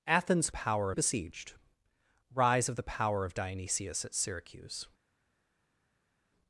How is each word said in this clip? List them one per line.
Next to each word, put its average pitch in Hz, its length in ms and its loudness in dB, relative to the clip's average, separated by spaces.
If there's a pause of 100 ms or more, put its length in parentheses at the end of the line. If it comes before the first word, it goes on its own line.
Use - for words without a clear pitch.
Athens 170 420 4
power 104 420 0
besieged. 95 640 -2 (800)
Rise 123 340 4
of 123 80 -2
the 117 60 -4
power 104 420 0
of 92 100 -4
Dionysius 95 680 -4
at - 100 -10
Syracuse. - 720 -6 (1600)